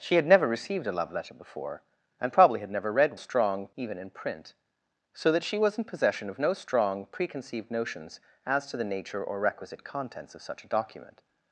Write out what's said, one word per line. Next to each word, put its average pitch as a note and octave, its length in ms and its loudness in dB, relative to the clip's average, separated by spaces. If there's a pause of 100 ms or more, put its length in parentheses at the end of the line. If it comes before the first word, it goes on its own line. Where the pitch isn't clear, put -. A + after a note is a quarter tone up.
She - 140 0
had D#3+ 100 6
never E3+ 220 8
received A#2+ 400 -2
a G2+ 40 0
love E2+ 200 -2
letter E2+ 240 -6
before, C#2+ 480 -10 (360)
and B2+ 140 -4
probably C#3 260 8
had G2+ 120 -8
never G2+ 200 -2
read C#3 240 2
strong, G2 600 0
even G#2+ 240 -6
in F#2+ 100 -10
print; - 440 -10 (600)
so - 180 2
that D#3+ 120 2
she G#3 160 -4
was G#3 180 2
in A#3 60 -4
possession A2 440 0
of G2 120 -8
no D#3 140 2
strong G2+ 580 0
preconceived B2 580 -6
notions A2+ 500 -6 (240)
as C#3 220 -2
to C#3 120 -8
the A#2 60 -2
nature G2 400 -4
or G2+ 160 -6
requisite G2 440 -2
contents B2 500 -8
of D#2 80 -18
such - 220 -12
a - 40 -20
document. - 540 -4 (300)